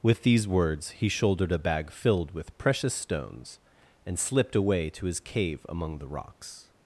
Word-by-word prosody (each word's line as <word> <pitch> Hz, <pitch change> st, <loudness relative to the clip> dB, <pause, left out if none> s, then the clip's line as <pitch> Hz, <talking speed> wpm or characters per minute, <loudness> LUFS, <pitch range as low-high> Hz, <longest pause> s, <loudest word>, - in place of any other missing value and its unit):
With 115 Hz, 0 st, +4 dB
these 115 Hz, -4 st, +5 dB
words 85 Hz, -3 st, 0 dB
he 110 Hz, -, +3 dB
shouldered 95 Hz, -3 st, +2 dB
a 85 Hz, -, +2 dB
bag 80 Hz, -1 st, -2 dB
filled 90 Hz, -7 st, +1 dB
with -, -, -11 dB
precious -, -, +1 dB
stones, 60 Hz, -, -6 dB, 0.4 s
and 90 Hz, -, -7 dB
slipped 130 Hz, +3 st, +2 dB
away 95 Hz, -6 st, +2 dB
to 95 Hz, -, -10 dB
his 90 Hz, -1 st, -2 dB
cave 90 Hz, -, -3 dB
among 80 Hz, -2 st, -6 dB
the 70 Hz, -, -12 dB
rocks. 75 Hz, +1 st, -12 dB
90 Hz, 175 wpm, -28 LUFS, 80-105 Hz, 0.4 s, these